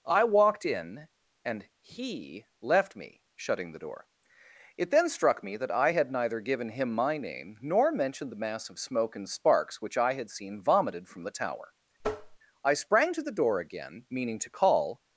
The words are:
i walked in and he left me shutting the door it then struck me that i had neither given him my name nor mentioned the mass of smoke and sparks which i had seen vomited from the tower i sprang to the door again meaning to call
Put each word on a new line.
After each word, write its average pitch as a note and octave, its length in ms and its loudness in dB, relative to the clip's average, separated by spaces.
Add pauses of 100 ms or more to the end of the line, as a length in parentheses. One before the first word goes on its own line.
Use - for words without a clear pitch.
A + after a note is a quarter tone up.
i G3 200 4
walked G#3 420 6
in A2 440 -4 (360)
and A2 240 -4 (100)
he A#2 680 -10 (140)
left F3+ 360 2
me - 280 -16 (120)
shutting F#2+ 360 -4
the D#2 80 -14
door D#2 280 -12 (680)
it F3 120 -2
then D#4+ 200 4
struck - 340 2
me G2 140 -8
that B2+ 120 -4
i C3+ 220 4
had D#3 220 2
neither A#2+ 280 -2
given A#2 300 -2
him A#2+ 240 -2
my C3+ 240 0
name F2+ 440 -10
nor G3+ 300 2
mentioned C#3 400 -4
the G#2+ 80 -12
mass A2 300 -4
of F#2 100 -16
smoke A2+ 360 0
and G2 140 -8
sparks - 520 2
which G#2+ 160 -6
i B2+ 160 2
had B2+ 180 -8
seen G2+ 300 -10
vomited G#2+ 480 2
from F2 140 -14
the F#2+ 80 -6
tower - 420 -8 (920)
i C#3+ 100 4
sprang C4+ 380 2
to E4 100 -4
the D4 80 -6
door A#2+ 300 2
again E2 500 -12
meaning A#2+ 300 -4
to - 100 -6
call G2+ 520 2 (140)